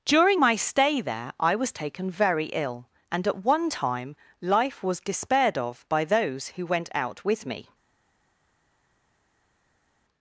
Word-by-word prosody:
During 335 +4 +6
my 245 -5 +6
stay 275 +5 +3
there 120 - -6
I 165 +4 +4
was 260 +1 -2
taken 170 +5 -6
very 180 -4 +1
ill, 125 -4 -5 0.2
and 175 +4 -2
at 200 0 -2
one 310 +5 +3
time 125 - -3 0.3
life 205 +9 +1
was 185 -2 -1
despaired 260 +8 +1
of 120 0 -6
by 155 0 +1
those 155 -9 0
who 180 -1 -8
went 170 -1 -2
out 125 +7 -4
with 215 +2 -1
me. - - -8
185 Hz, 140 wpm, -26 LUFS, 155-240 Hz, 0.3 s, During